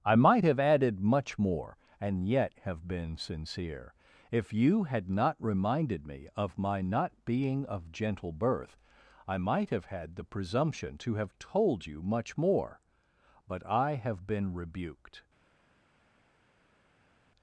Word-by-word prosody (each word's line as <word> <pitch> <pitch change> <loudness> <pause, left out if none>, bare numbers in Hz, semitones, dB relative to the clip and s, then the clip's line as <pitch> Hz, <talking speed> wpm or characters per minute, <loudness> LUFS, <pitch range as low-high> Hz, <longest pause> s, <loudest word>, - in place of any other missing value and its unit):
"I - - +6
might 205 - +9
have 150 -5 +5
added 135 -9 +5
much 115 +6 +3
more, 90 -7 -1 0.2
and 95 -2 -2
yet 125 +5 +2
have 90 -2 -7
been 85 -3 -5
sincere; 80 0 -8 0.4
if 115 -3 -1
you 155 - +5
had 115 - -3
not 150 +11 +3
reminded 105 - 0
me 70 -1 -13
of 100 -3 -3
my 100 0 -1
not 95 - +1
being 135 +3 0
of 100 -9 -8
gentle 95 -1 -4
birth, 80 - -1 0.5
I 95 0 -2
might 200 - +1
have - - -2
had 85 -3 -9
the - - -10
presumption 100 - -2
to 115 +6 -3
have 105 -3 -4
told - - +1
you 75 0 -11
much 110 +6 -2
more; 185 +6 +1 0.7
but 90 -1 -7
I 145 +3 +2
have 115 -8 -5
been 100 -3 -2
rebuked." 85 -4 -10
100 Hz, 140 wpm, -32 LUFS, 90-130 Hz, 0.7 s, might